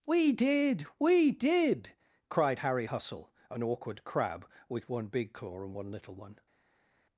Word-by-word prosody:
"We 320 -2 +5
did, 270 - +2
we 320 -1 +6
did!" 310 +7 +2 0.3
cried 145 -7 +2
Harry 130 -5 -1
Hustle, - - -8 0.2
an 120 -1 -7
awkward 120 +1 -5
crab - - -3 0.2
with 120 +1 -7
one 120 -3 -4
big 115 0 -4
claw 95 +2 -11
and 95 0 -12
one 100 0 -10
little 95 -2 -13
one. 105 +1 -18
130 Hz, 150 wpm, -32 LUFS, -, 0.3 s, we